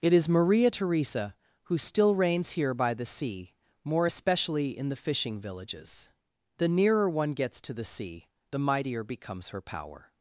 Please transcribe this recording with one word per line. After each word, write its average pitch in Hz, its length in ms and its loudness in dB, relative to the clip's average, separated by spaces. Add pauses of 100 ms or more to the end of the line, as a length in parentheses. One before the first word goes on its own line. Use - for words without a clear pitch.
It 170 120 4
is 170 140 6
Maria 185 440 6
Theresa 151 640 -2 (300)
who 175 120 0
still 208 380 2
reigns 175 360 0
here 139 220 0
by 120 220 0
the 117 120 -6
sea, 98 480 -8 (280)
more 160 240 0
especially 165 720 0
in 139 120 -4
the 139 80 -4
fishing 117 440 -4
villages. 92 720 -12 (480)
The 170 100 2
nearer 202 400 4
one 151 220 0
gets 131 320 -4
to 131 100 -8
the 113 120 -6
sea, 85 420 -12 (240)
the 139 80 -4
mightier 135 440 -2
becomes 104 460 -10
her 98 120 -8
power. 76 600 -12